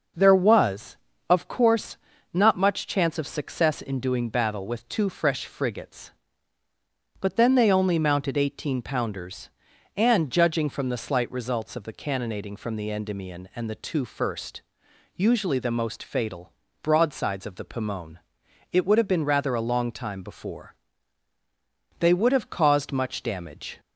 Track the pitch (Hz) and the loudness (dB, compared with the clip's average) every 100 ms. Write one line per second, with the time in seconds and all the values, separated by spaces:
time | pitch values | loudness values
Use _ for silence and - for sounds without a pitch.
0 | _ 160 196 190 185 220 117 98 - - | _ 4 6 8 6 4 4 -2 -12 -20
1 | _ _ _ 180 - - 233 226 - - | _ _ _ 2 2 2 4 4 -2 -16
2 | _ _ _ 175 208 - 196 196 - 202 | _ _ _ 4 4 4 0 0 -4 0
3 | 170 - 143 - - - 156 - - 135 | 0 0 -4 -6 -6 0 0 0 -6 -2
4 | 127 123 120 120 113 104 98 117 _ - | 0 0 0 0 0 -2 -4 -6 _ -2
5 | 202 - 147 131 - - 131 101 - - | -2 0 -2 -2 -10 -4 -4 -4 -14 -16
6 | - _ _ _ _ _ _ _ _ _ | -20 _ _ _ _ _ _ _ _ _
7 | _ _ 190 208 247 262 220 190 190 170 | _ _ -4 2 4 6 4 4 4 2
8 | 151 143 139 135 143 - 151 131 - 131 | 2 2 0 0 -2 -2 -2 -2 -2 -2
9 | 113 101 90 - - _ _ _ _ - | -2 -4 -10 -14 -18 _ _ _ _ -2
10 | 233 214 147 175 170 160 151 - 127 123 | 2 2 2 2 2 2 -2 -2 -4 -4
11 | - 131 123 127 117 117 107 123 104 - | -2 -2 0 -4 -4 -4 -4 -10 -10 -8
12 | - 135 117 107 101 101 120 110 104 104 | -4 -2 -2 -4 -6 -8 -6 -4 -4 -4
13 | 104 98 92 87 92 - 113 110 - 156 | -4 -6 -6 -10 -10 -8 -6 -6 -4 -4
14 | 127 - 113 85 - - _ _ _ _ | -4 -2 -4 -4 -12 -16 _ _ _ _
15 | _ - 208 240 185 135 120 117 117 - | _ 0 2 2 0 0 0 -2 -2 -6
16 | - 131 110 87 90 _ _ _ 151 156 | -6 -4 -4 -6 -16 _ _ _ 0 4
17 | 165 - 113 98 107 92 101 120 107 95 | 2 0 -4 -2 -8 -10 -8 -4 -4 -4
18 | 82 85 _ _ _ _ _ 180 180 214 | -8 -16 _ _ _ _ _ -2 2 2
19 | 196 175 143 143 135 120 117 123 120 - | 2 0 2 0 0 -2 0 0 -2 -4
20 | 117 98 95 - 101 80 - _ _ _ | -8 -6 -10 -10 -10 -10 -14 _ _ _
21 | _ _ _ _ _ _ _ _ _ _ | _ _ _ _ _ _ _ _ _ _
22 | 170 175 233 262 - - 151 147 - 135 | 2 4 2 0 -2 0 2 2 0 -4
23 | 131 - 120 92 85 73 - - _ | -4 -4 -6 -6 -8 -12 -14 -16 _